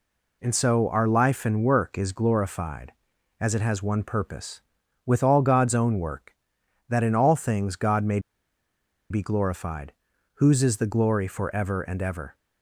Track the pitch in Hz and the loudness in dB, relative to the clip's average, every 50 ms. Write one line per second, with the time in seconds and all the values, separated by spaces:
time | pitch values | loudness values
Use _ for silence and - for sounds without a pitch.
0 | _ _ _ _ _ _ _ _ - 123 117 - - 123 117 117 113 82 - 110 | _ _ _ _ _ _ _ _ -6 -4 -2 0 2 2 4 4 2 2 2 2
1 | 113 110 110 113 123 135 131 - - 117 107 107 110 127 139 120 85 - - 98 | 2 4 4 4 4 2 2 0 -2 -2 0 0 2 2 2 2 0 -2 -4 -6
2 | 98 95 95 - 110 117 113 107 98 95 - - 87 80 73 60 64 - _ _ | -4 -4 -4 -2 0 2 2 2 0 -2 -4 -8 -8 -8 -8 -12 -14 -18 _ _
3 | _ _ _ _ _ _ _ _ 110 113 107 110 107 117 107 95 101 104 104 107 | _ _ _ _ _ _ _ _ -4 -2 0 0 0 0 -2 -2 -2 -2 -2 -2
4 | 101 - - 110 92 _ 78 67 - - - - _ _ _ _ _ _ _ _ | -2 -2 -4 -4 -4 _ -10 -14 -12 -14 -16 -18 _ _ _ _ _ _ _ _
5 | _ 127 123 - 135 131 143 143 135 135 127 127 127 120 117 120 117 120 110 98 | _ -2 0 2 4 4 4 4 4 4 4 4 2 2 2 0 2 0 0 -2
6 | 85 78 71 - _ - _ _ _ _ _ _ _ _ _ _ _ - 120 120 | -2 -4 -6 -10 _ -20 _ _ _ _ _ _ _ _ _ _ _ -4 -2 0
7 | 117 113 110 113 127 151 160 - - 127 110 101 98 98 90 - - 107 107 107 | 0 2 2 4 4 4 2 2 0 -2 -2 0 -2 -4 -4 -2 0 0 0 0
8 | 104 107 104 101 - _ _ _ _ _ _ _ _ _ _ _ _ _ _ _ | 0 0 -2 -2 -4 _ _ _ _ _ _ _ _ _ _ _ _ _ _ _
9 | _ _ - 107 92 - 107 104 101 95 90 - - 87 80 76 71 65 _ _ | _ _ -4 -4 -2 -2 -2 0 0 -2 -2 -4 -8 -8 -8 -8 -12 -14 _ _
10 | _ _ _ _ _ _ _ - 135 147 147 127 135 127 110 - 120 104 98 113 | _ _ _ _ _ _ _ 2 4 4 4 4 2 0 0 0 -2 -2 0 0
11 | 110 110 110 104 95 92 - - 98 - - 104 104 95 98 92 - - 92 92 | 2 2 2 0 -2 -4 -4 -6 -6 -4 -2 -4 -4 -2 -4 -4 -4 -4 -6 -4
12 | 95 92 90 87 73 - _ _ _ _ _ _ | -4 -4 -6 -8 -12 -14 _ _ _ _ _ _